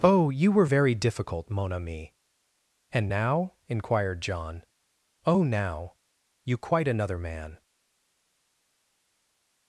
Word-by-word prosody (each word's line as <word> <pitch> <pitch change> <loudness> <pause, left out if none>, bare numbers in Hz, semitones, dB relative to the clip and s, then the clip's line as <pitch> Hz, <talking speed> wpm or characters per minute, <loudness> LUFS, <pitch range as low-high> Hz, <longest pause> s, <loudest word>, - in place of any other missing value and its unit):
Oh, 180 -5 +7
you 165 +10 +4
were 205 -1 +6
very 140 -5 +4
difficult, 110 -4 -3
mon 100 -2 -3
ami!" 85 -2 -9 0.8
"And 105 -5 0
now?" 140 - 0
inquired 105 -5 -1
John. 85 -2 -6 0.6
"Oh, 175 +4 +5
now, 95 - -2 0.5
you 125 -1 -1
quite 165 +6 +1
another 105 -7 -1
man." 80 -2 -10
105 Hz, 105 wpm, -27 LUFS, 90-140 Hz, 0.8 s, Oh